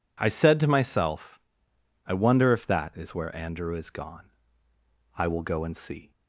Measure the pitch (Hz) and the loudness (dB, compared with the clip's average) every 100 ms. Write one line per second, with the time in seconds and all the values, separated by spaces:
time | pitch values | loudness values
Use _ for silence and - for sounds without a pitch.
0 | _ - 110 - 156 151 151 139 127 107 | _ -2 -2 4 4 6 4 2 2 0
1 | 80 78 - _ _ _ _ _ _ _ | -2 -4 -14 _ _ _ _ _ _ _
2 | - 95 110 127 127 117 - 90 76 - | -6 0 4 4 4 2 0 -2 -2 -12
3 | 80 87 80 82 82 85 85 85 80 - | -10 -8 -8 -8 -8 -6 -6 -6 -8 -12
4 | 78 82 - _ _ _ _ _ _ _ | -14 -16 -20 _ _ _ _ _ _ _
5 | _ - 85 85 82 82 82 85 - - | _ -2 -2 0 -2 -4 -4 -8 -10 -12
6 | - _ | -16 _